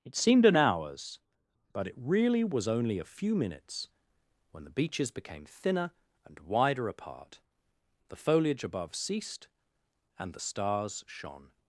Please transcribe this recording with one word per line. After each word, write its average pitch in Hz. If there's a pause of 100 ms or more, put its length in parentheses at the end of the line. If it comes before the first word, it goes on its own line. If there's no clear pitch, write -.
It -
seemed 240
an 196
hours, 85 (540)
but 98
it 92
really 226
was 131
only 113
a 87
few 214
minutes, 92 (600)
when 78
the 73
beeches 143
became -
thinner 180 (340)
and 71
wider 120
apart, 69 (720)
the -
foliage 156
above 87
ceased, - (680)
and 95
the -
stars 104
shone. 71 (160)